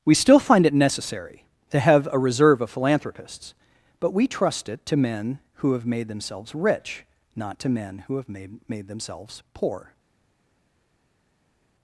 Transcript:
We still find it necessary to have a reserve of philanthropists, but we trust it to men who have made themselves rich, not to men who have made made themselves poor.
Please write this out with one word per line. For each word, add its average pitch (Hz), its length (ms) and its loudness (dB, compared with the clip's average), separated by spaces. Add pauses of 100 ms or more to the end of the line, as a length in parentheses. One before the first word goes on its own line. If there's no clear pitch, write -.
We 156 120 6
still 269 240 8
find 196 260 6
it 147 80 4
necessary 131 720 -2 (240)
to 151 100 0
have 147 320 4
a 139 60 0
reserve 131 440 4
of 113 80 -4
philanthropists, - 840 -4 (460)
but 175 140 -2
we 220 140 2
trust - 400 -2
it 107 200 -12
to 156 100 0
men 117 420 -2 (160)
who 139 180 -2
have 120 120 -6
made 117 220 -4
themselves 107 480 -12
rich, 170 500 -4 (300)
not 104 240 -10
to 139 100 -4
men 101 380 -6
who 135 100 -6
have 131 100 -10
made 98 400 -16
made 104 200 -10
themselves 104 560 -14 (100)
poor. - 400 -8 (1900)